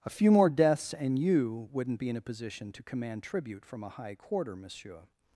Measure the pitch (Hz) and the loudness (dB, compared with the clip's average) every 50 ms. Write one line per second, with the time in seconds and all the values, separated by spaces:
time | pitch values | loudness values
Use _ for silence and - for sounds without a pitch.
0 | _ - - - 208 214 214 202 196 170 139 147 160 156 156 147 - - - 160 | _ -12 0 4 6 8 10 10 8 6 6 6 6 6 4 2 -2 -10 -8 -4
1 | 147 131 131 131 151 185 185 151 123 113 113 117 113 104 139 135 123 127 120 110 | -2 -2 0 0 2 4 4 2 2 0 -4 -8 -12 -8 -6 -6 -4 -4 -4 -4
2 | 127 123 117 117 - - 117 110 117 107 - - 107 101 95 - 117 - - 123 | -4 -4 -6 -6 -6 -8 -10 -8 -10 -10 -10 -10 -12 -12 -12 -14 -14 -8 -8 -6
3 | 120 117 110 107 - - - 190 143 117 101 98 _ - - 110 104 98 - - | -6 -6 -8 -10 -8 -6 -6 -6 -6 -6 -12 -12 _ -14 -12 -12 -12 -12 -12 -12
4 | 120 104 101 _ - - 208 196 165 117 95 92 95 104 - - - 101 87 80 | -12 -12 -12 _ -8 -4 -4 -4 -4 -4 -8 -12 -12 -14 -16 -16 -16 -16 -18 -18
5 | 82 _ _ _ _ _ _ | -20 _ _ _ _ _ _